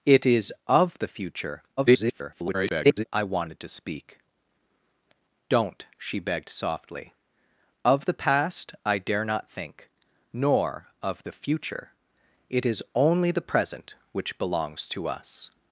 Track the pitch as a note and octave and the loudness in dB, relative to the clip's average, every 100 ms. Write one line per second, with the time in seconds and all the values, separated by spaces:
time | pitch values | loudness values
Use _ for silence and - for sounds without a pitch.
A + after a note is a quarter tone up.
0 | - C3+ C3 A#2+ G#2 - - C3+ F3+ - | 6 6 6 4 2 -8 2 4 4 -2
1 | G#2+ - F2+ - D#2 C#2+ _ - C#3 B2+ | -8 -6 -8 -6 -10 -10 _ 0 6 6
2 | A2+ - C#2+ _ F2+ F#2+ F#2+ D#2+ D2+ - | 4 -4 -14 _ -4 -2 0 4 2 2
3 | G#2+ G#2+ G2+ F#2 E2 D#2+ E2+ - - D2 | -4 -2 -2 -2 -4 -10 -10 -10 -8 -10
4 | - - _ _ _ _ _ _ _ _ | -12 -20 _ _ _ _ _ _ _ _
5 | _ _ _ _ _ B2 G#2 - - _ | _ _ _ _ _ 0 0 -8 -20 _
6 | - G#2 F#2 E2 - - F#2 D#2+ _ D2+ | -8 -6 -2 -4 -6 -6 -4 -6 _ -14
7 | - _ _ _ _ _ _ _ A#2+ C#3 | -14 _ _ _ _ _ _ _ 2 2
8 | - - - C#3 E3 - - - G#2+ G#2 | 0 -2 0 2 0 -6 -10 -6 -2 -2
9 | F#2 G#2 A2 A2 - - D#2 - - _ | 0 -2 0 -4 -4 -12 -12 -14 -20 _
10 | _ _ _ A#2 C#3+ B2 D#2+ E2 - _ | _ _ _ -4 2 2 0 -6 -16 _
11 | F#2+ F2+ F#2+ - - D#3 - - - _ | -8 -6 -12 -10 -6 -4 -4 -10 -12 _
12 | _ _ _ _ _ B2 A#2+ G#2+ - A#2+ | _ _ _ _ _ -2 0 -2 -4 2
13 | D3 F3 F3 E3+ - B2 F#2 B1 - - | 4 4 2 -2 0 0 0 -6 -14 -20
14 | _ G2 - - F#2+ F2 D#2 D2+ - G2+ | _ -6 -6 -4 -2 0 -2 -8 -10 -6
15 | D#2+ - - C#2 - _ _ | -4 -6 -4 -4 -6 _ _